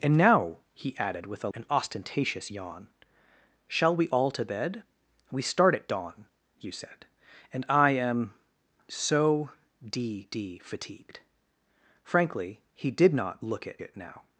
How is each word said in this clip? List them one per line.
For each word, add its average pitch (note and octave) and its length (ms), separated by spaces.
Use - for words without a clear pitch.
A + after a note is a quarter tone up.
And D3+ 160
now," D#3 400
he - 240
added F#2+ 300
with G2+ 160
a G#2+ 100
and A#2 160
ostentatious - 800
yawn, F#2+ 380
"shall E3 260
we E3 140
all C3 240
to A#2 140
bed? C#3 380
We C3 120
start F3+ 340
at - 120
dawn, F#2+ 380
you F#2+ 120
said, - 340
and C3 160
I C#3+ 240
am A#2+ 420
so D3+ 640
d A2 460
d F#2+ 340
fatigued." - 560
Frankly, A2 580
he - 180
did E3 220
not G2+ 300
look A2 240
it - 140
it - 140
now. E2+ 300